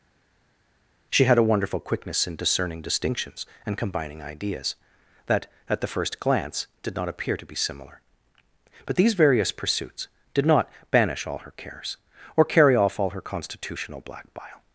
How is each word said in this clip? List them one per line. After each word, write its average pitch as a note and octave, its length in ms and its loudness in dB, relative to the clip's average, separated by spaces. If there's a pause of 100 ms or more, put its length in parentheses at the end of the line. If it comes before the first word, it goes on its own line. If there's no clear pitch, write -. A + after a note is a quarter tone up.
(1120)
She C3+ 140 4
had A#2+ 140 6
a A#2 40 6
wonderful G2+ 380 2
quickness - 480 -4
in E2+ 80 -8
discerning E2+ 460 -4
distinctions - 640 -4 (220)
and G#2 100 -4
combining D#2+ 460 -6
ideas, D2+ 540 -6 (500)
that G#2+ 220 0 (200)
at A2 120 0
the A2 80 -2
first - 320 -4
glance F#2 480 -2 (140)
did G2+ 120 -6
not F2+ 140 -2
appear G2 280 -4
to - 100 -12
be D2+ 100 -14
similar. C#2 440 -8 (840)
But C#3+ 80 -2
these G#3 200 4
various C#3 360 4
pursuits - 560 -6 (280)
did C#3 120 2
not C#3 240 4 (220)
banish G2+ 340 2
all D2 120 -4
her - 140 -14
cares, - 440 -12 (400)
or D#3 80 8
carry C#3+ 320 6
off G2+ 240 2
all F#2+ 100 2
her F#2 100 -8
constitutional - 800 -8
black - 320 -14
bile. - 300 -16 (120)